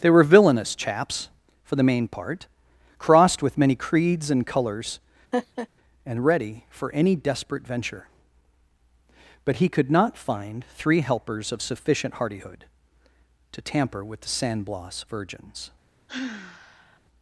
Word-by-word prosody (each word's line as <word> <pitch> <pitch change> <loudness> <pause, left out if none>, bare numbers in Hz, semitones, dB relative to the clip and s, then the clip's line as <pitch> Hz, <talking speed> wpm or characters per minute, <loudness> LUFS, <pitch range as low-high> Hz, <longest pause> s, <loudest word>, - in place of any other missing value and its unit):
They 170 - +5
were 170 0 +10
villainous 160 - +7
chaps, - - -5 0.3
for - - -5
the 135 - +2
main 120 -3 +3
part, - - -10 0.5
crossed 165 0 +6
with 135 -1 -1
many 135 -3 +4
creeds 160 +2 0
and 125 -4 +1
colors, 115 -4 -4 1.1
and 120 0 -5
ready 120 -8 0
for 135 - -8
any 175 +6 +3
desperate 140 -2 -5
venture; 120 -2 -7 1.4
but - - 0
he 185 - +3
could 150 -6 0
not 185 - +4
find 110 -1 -7
three 160 +2 +2
helpers 115 -6 -4
of - - -6
sufficient - - -2
hardihood 100 -5 -8 0.9
to - - -13
tamper 120 -9 -3
with 110 +1 -14
the - - -11
San 110 -5 -2
Blas 95 -2 -10
virgins. 100 -5 -11
130 Hz, 130 wpm, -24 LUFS, 110-155 Hz, 1.4 s, were